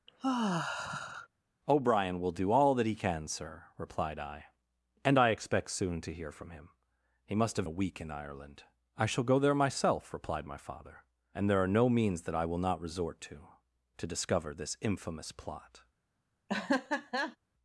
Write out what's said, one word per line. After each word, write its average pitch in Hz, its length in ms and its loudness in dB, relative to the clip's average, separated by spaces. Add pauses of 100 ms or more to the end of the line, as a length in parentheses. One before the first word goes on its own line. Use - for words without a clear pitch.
(1700)
"O'Brien 110 520 4
will 90 140 0
do 92 180 0
all 139 240 6
that 117 120 2
he 110 80 0
can, 82 300 -2
sir," 80 400 -10 (120)
replied 78 420 -4
I; 73 280 -10 (580)
"and 139 120 6
I 123 120 6
expect - 420 0
soon 87 300 -2
to 85 120 -8
hear 82 200 -10
from - 180 -16
him. 80 200 -18 (540)
He 101 120 -2
must 113 180 2
have 90 140 0
a 80 60 -4
week 90 300 -2
in 80 100 -8
Ireland." 71 540 -12 (320)
"I 113 100 2
shall 131 160 0
go 131 160 4
there 143 160 4
myself," 143 580 2
replied 76 360 -6
my 71 100 -10
father: - 460 -16 (280)
"and 101 160 0
there 98 140 4
are 92 60 4
no 113 200 6
means 110 340 2
that 85 120 -6
I 82 100 0
will 85 140 -2
not 90 220 0
resort 82 400 -6
to, 78 260 -16 (520)
to - 80 -6
discover 82 460 -2
this 76 280 -8
infamous 85 500 -4
plot. - 540 -14 (1800)